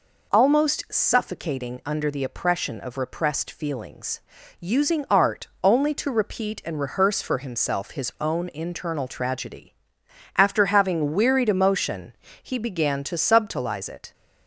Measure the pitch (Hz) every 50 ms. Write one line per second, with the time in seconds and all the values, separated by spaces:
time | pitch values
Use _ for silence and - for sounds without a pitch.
0 | _ _ _ _ _ _ - 214 247 285 294 302 311 285 - - - _ - -
1 | - - 262 247 - - 190 - - 175 139 127 123 120 123 - _ 156 151 156
2 | 147 147 139 139 135 127 _ - - 180 175 - - - 117 98 - 127 120 135
3 | 127 - - - 165 151 143 - - - - _ 151 147 139 117 98 80 - -
4 | - - - - _ _ - - - - - _ 170 170 226 277 294 - 233 202
5 | - _ 208 185 147 117 107 - - _ _ _ - 190 226 262 285 302 294 -
6 | - 285 240 220 202 _ - - 214 208 180 - - 165 160 147 143 135 - -
7 | 190 202 202 - - - 151 123 135 135 120 - - - 113 98 98 - - 147
8 | 131 - _ _ 151 156 160 170 180 175 - 151 165 175 170 - - 170 165 151
9 | 135 127 - - 127 127 131 131 - - - - - - _ _ _ _ _ _
10 | _ _ - - - - _ - 196 196 - - 202 175 202 202 190 190 175 165
11 | 151 143 151 185 226 254 262 262 247 214 190 185 190 196 196 190 - - 110 92
12 | 90 104 - _ _ - - - _ - 262 247 214 233 180 170 151 143 139 139
13 | 143 - 180 156 - - 220 226 214 202 - 151 123 117 104 101 - - 67 -
14 | - - _ _ _ _ _ _ _